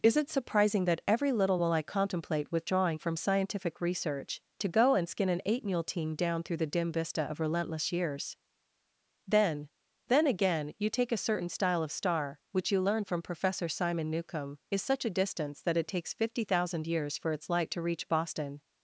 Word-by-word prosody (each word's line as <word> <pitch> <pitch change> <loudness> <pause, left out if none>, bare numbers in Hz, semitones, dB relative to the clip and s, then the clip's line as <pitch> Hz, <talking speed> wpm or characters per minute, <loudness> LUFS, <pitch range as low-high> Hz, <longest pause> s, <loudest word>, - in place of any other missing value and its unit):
Is 225 +5 +7
it 300 0 +1
surprising 210 -7 +3
that 170 -2 +1
every 255 +7 +3
little 195 -6 +3
while 170 -1 +2
I 160 - +3
contemplate 170 -5 -1
withdrawing 170 0 +1
from 165 +1 -3
scientific 195 -2 -1
research, 170 -5 -2 0.2
to 200 - -1
go 240 +8 +6
and 175 -3 +2
skin 190 +3 -1
an 180 0 +1
eight 225 +3 0
mule 175 -4 0
team 160 -3 -3
down 170 0 0
through 170 0 -3
the 160 -2 -2
dim 170 -1 +1
vista 165 -1 -1
of 150 +1 -6
relentless 160 0 -1
years? 170 -5 -2 0.9
Then 175 -9 +3 0.4
Then, 290 +6 +6
again, 180 - +1
you 210 +1 +1
take 245 +1 0
a 230 - 0
certain 210 -5 0
style 175 -1 +1
of 150 - -6
star, 155 -6 -1
which 185 +1 0
you 190 -1 +4
learn 205 +3 +2
from 175 -3 -2
Professor 175 0 -1
Simon 165 -1 -1
Newcomb 155 -3 -4
is 195 -1 +1
such 270 -1 0
a 230 - 0
distance 170 -6 -2
that 170 -1 0
it 165 - +2
takes 180 -3 -3
fifty 225 0 -1
thousand 175 -4 0
years 150 -3 -1
for 160 -1 -1
its 150 +2 -9
light 175 -2 +1
to 170 - -2
reach 170 -1 -2
Boston. 155 -3 -2
175 Hz, 200 wpm, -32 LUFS, 160-195 Hz, 0.9 s, Is